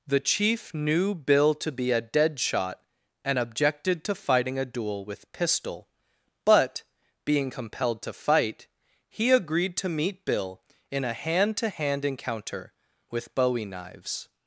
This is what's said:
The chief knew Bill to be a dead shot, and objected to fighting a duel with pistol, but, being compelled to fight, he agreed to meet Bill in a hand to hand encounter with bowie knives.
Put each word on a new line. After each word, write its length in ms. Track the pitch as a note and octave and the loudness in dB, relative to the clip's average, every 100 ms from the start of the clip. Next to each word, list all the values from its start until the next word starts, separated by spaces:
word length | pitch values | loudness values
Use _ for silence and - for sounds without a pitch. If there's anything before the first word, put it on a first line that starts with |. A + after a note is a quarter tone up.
| - | 0
The 120 | C#3 | 0
chief 540 | - - G#3 A3+ - | 0 0 0 0 -4
knew 400 | D#3 D3+ D#3+ G3 | -4 0 2 2
Bill 400 | F#3 C#3 C#3+ D3 | -2 4 6 6
to 160 | D3+ D#3+ | 2 -4
be 200 | C3 B2 | -2 0
a 100 | A#2 | 0
dead 380 | A2+ D3+ D#3 C#3+ | 2 2 2 0
shot, 420 | - G#2+ F#2 - _ _ _ _ | -2 -2 -2 -8 _ _ _ _
and 140 | C#3 C3 | -2 -2
objected 680 | A#2 A2+ D3 - F#3 E3+ | -2 2 0 2 -2 -2
to 120 | - | -2
fighting 420 | G3 - B2+ B2+ C3+ | -4 2 2 2 -4
a 80 | |
duel 400 | B2+ A#2+ G#2+ G2+ | -4 -4 -4 -4
with 260 | G2 G2+ - | -6 -12 -12
pistol, 560 | - E3+ - G#2+ E2+ - _ _ _ _ _ | -4 0 0 -2 -8 -12 _ _ _ _ _
but, 400 | - G#3 C3 - _ _ _ _ | 6 6 4 -4 _ _ _ _
being 280 | - D3 C3+ | 0 0 0
compelled 520 | B2+ A2+ - B2 A2 | -6 -10 -4 -2 -2
to 100 | - | -8
fight, 540 | - - D#3 A2 - - _ _ _ _ | -4 2 2 2 -6 -20 _ _ _ _
he 220 | - A#3+ | -2 4
agreed 440 | B3+ D#3 D#3+ F#3 F3+ | 4 4 0 0 -2
to 120 | F#3 | -2
meet 360 | D#3+ E3 F#3+ | -2 -2 -2
Bill 360 | - A2+ F#2+ F#2 _ _ _ | -2 -2 -2 -8 _ _ _
in 120 | C#3 | -4
a 100 | B2+ | -4
hand 440 | A2+ D#3+ E3+ G#3+ G#3+ | -4 -2 0 0 0
to 120 | A3 | -4
hand 360 | - D3 C#3 C#3+ | -2 -2 0 -2
encounter 680 | C3+ - A2+ - F#2+ F#2+ _ _ _ _ | -4 -4 -6 -6 -10 -12 _ _ _ _
with 240 | A#2 - | -6 -4
bowie 320 | - B2+ A#2+ G#2 | 0 0 0 -4
knives. 640 | F#2 F2+ F#2+ - - - _ | -8 -12 -12 -10 -10 -12 _